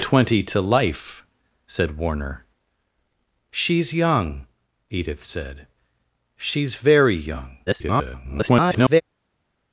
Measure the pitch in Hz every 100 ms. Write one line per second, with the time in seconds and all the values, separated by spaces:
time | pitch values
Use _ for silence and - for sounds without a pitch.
0 | - 135 117 107 92 104 95 123 107 76
1 | - - _ _ _ _ - - 85 76
2 | 82 76 69 67 _ _ _ _ _ _
3 | _ _ _ _ _ - - 170 165 160
4 | 165 139 82 69 65 _ _ _ _ 92
5 | 82 73 - 87 69 69 71 _ _ _
6 | _ _ _ _ - 151 143 - 131 147
7 | 135 87 76 73 65 67 - - 80 113
8 | 64 64 65 69 - 123 175 143 127 160
9 | _ _ _ _ _ _ _